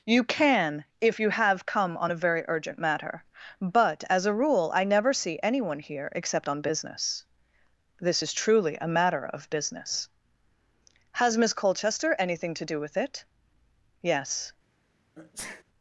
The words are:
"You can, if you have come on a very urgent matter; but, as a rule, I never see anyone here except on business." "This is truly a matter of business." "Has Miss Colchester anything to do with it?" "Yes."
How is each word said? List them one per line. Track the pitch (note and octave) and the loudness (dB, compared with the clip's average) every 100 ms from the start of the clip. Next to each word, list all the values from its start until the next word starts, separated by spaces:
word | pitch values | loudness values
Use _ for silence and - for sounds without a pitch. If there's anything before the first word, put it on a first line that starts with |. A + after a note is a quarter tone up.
"You | - A#3+ | 4 2
can, | A#3+ - D4+ A#3 D#3+ D3+ - _ | 2 4 4 6 2 -2 -10 _
if | A3+ G#3+ | 2 4
you | G#3+ | 0
have | G#3+ G#3+ F#3+ - | 4 2 2 0
come | A3 F#3 | 0 0
on | E3 E3+ | 0 -2
a | |
very | E3+ F3 E3 - | 0 0 0 0
urgent | D#3+ D#3+ - | -4 -4 -4
matter; | E3 D3+ D3+ - _ - - - | -2 -2 -4 -12 _ -20 -20 -6
but, | F#3 A#3 G#3 D3+ - | 2 4 4 2 0
as | F#3 | 2
a | G3 | 2
rule, | G#3 D4+ A3+ D#3+ | 0 2 2 2
I | F#3 | 0
never | G3 G3+ A#3 | 4 4 4
see | C4+ F#3 D#3+ | 0 -4 -2
anyone | G#3 C4+ G3 C#3+ | 0 0 -2 -6
here | - C#3+ D3 | -8 -10 -6
except | E3+ - E3 - | -6 -2 -2 -2
on | D3 | -4
business." | D3 D3+ - - - - _ _ _ _ _ _ _ _ | -2 -4 -6 -8 -6 -6 _ _ _ _ _ _ _ _
"This | F3 D#3+ | -2 -2
is | D#3 | -4
truly | - - A3 E3 D3 | -2 2 4 2 -4
a | E3 | -2
matter | E3 F3+ D3+ - | 2 2 0 -6
of | C#3+ - | -10 -6
business." | D#3 D3 - - - - _ _ _ _ _ _ _ _ _ _ | -4 -4 -10 -8 -8 -8 _ _ _ _ _ _ _ _ _ _
"Has | - A#3+ A3+ | 0 2 4
Miss | A3+ | 2
Colchester | - G3+ F3+ G#3 - D#4 D#4 | 2 0 2 -2 -2 -2 0
anything | F#3 E3 F3 | -2 -2 -6
to | D#3 D#3+ | -6 -6
do | D#3 | -6
with | D3 F#3 | -4 -4
it?" | C#4 - - _ _ _ _ _ _ _ | -4 -8 -20 _ _ _ _ _ _ _
"Yes." | F3 D3 C3+ - - _ _ _ _ _ _ D#3 D#3+ - - - _ _ | -2 -2 -2 -8 -8 _ _ _ _ _ _ -20 -18 -14 -14 -14 _ _